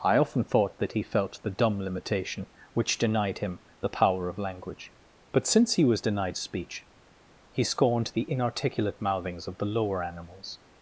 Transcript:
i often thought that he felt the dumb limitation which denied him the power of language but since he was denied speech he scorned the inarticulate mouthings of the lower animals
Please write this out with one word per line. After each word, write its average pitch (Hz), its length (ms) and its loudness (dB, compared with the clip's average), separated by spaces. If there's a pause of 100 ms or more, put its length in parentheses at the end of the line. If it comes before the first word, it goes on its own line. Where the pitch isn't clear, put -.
i 98 140 4
often 135 260 2
thought - 360 2
that - 140 -4
he 107 100 0
felt - 400 -2
the 107 80 -4
dumb 107 280 2
limitation 95 680 -4 (260)
which - 240 0
denied 107 400 2
him 92 220 -4 (220)
the - 140 -2
power 92 340 2
of 90 100 -8
language 95 560 -10 (360)
but - 140 2
since 226 300 4
he 165 100 6
was 117 160 4
denied 101 380 -2
speech - 500 -8 (680)
he 127 100 0
scorned 117 480 2
the - 180 -2
inarticulate 120 720 -2
mouthings 92 460 -2
of 90 120 -8
the 104 60 -2
lower 101 380 0
animals 85 560 -12 (220)